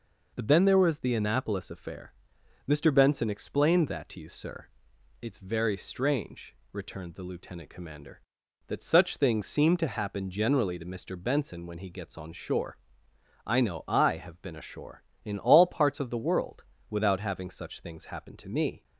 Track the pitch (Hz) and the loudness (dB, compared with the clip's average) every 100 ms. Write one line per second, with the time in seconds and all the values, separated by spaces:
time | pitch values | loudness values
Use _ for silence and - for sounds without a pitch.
0 | _ _ _ - 110 156 196 190 180 147 | _ _ _ -8 4 6 6 6 4 2
1 | 127 117 104 117 - 95 - 87 - 78 | 0 2 2 0 0 -4 -4 -10 -10 -10
2 | - _ _ _ - _ - 147 165 139 | -14 _ _ _ -20 _ -2 2 4 6
3 | 135 143 113 101 - 139 151 180 147 82 | 6 4 -2 -2 -4 2 4 4 2 -2
4 | - - 78 - - - - _ _ - | -8 -12 -12 -10 -10 -10 -16 _ _ -20
5 | - - 117 - 95 110 113 98 - - | -20 -12 -10 -10 -4 0 2 0 -6 -2
6 | 139 135 - - - _ _ 104 - 98 | 0 0 -2 -14 -18 _ _ -8 -8 -8
7 | 87 85 90 90 - 87 76 - 82 76 | -8 -8 -8 -8 -10 -12 -10 -12 -10 -10
8 | 69 - _ _ _ _ _ 107 - 165 | -14 -18 _ _ _ _ _ -8 4 4
9 | 190 - 131 107 - - 156 175 143 113 | 4 2 2 2 0 2 4 4 0 -2
10 | 101 101 95 92 110 143 101 90 85 92 | -4 -4 -4 0 2 2 2 -2 -6 -10
11 | - 92 104 143 139 87 85 85 92 87 | -8 -6 0 0 -2 -8 -8 -8 -8 -10
12 | 85 - 78 80 - 123 78 - _ - | -10 -10 -10 -10 -2 0 0 -8 _ -20
13 | _ _ _ _ - 120 113 85 - 120 | _ _ _ _ -2 2 2 -2 0 2
14 | 147 85 92 82 90 80 - - 67 - | 2 0 -10 -12 -10 -10 -12 -12 -14 -16
15 | _ _ 107 101 120 151 180 - 147 - | _ _ -8 -4 6 8 8 4 0 0
16 | 127 120 135 175 - - - _ _ 104 | -4 -2 0 0 -2 -10 -20 _ _ 0
17 | 104 95 104 92 90 - 85 - 87 80 | 2 2 0 -4 -8 -8 -10 -10 -12 -12
18 | - 80 - 95 98 123 151 - _ | -10 -10 -10 -14 -6 -2 -2 -4 _